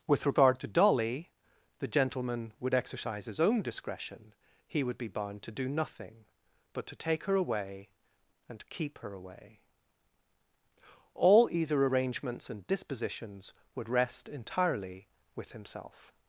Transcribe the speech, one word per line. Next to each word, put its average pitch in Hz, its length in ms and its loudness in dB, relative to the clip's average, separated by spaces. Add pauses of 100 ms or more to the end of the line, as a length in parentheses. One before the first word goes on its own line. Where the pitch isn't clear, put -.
With 143 180 2
regard 131 340 6
to - 80 -8
Dolly, 131 600 2 (500)
the 135 80 -2
gentleman 120 720 0
would 127 140 0
exercise 117 520 -2
his 104 140 -6
own 202 220 4
discretion. - 720 -8 (340)
He 147 160 -2
would 123 140 -2
be 120 100 -6
bound 104 360 -6
to - 80 -10
do 127 160 -4
nothing 131 580 -6 (480)
but 120 140 -6
to - 80 -14
take 160 300 -4
her 196 100 0
away, 101 540 -2 (580)
and 110 220 -16
keep - 300 -6
her 104 140 -8
away. 92 460 -16 (1500)
All 208 380 8
either 147 340 2
arrangements 131 680 0
and 104 180 -10
dispositions 110 840 -6 (220)
would 110 140 -6
rest 123 380 0
entirely 117 800 -2 (280)
with - 160 -10
himself. - 600 -14 (160)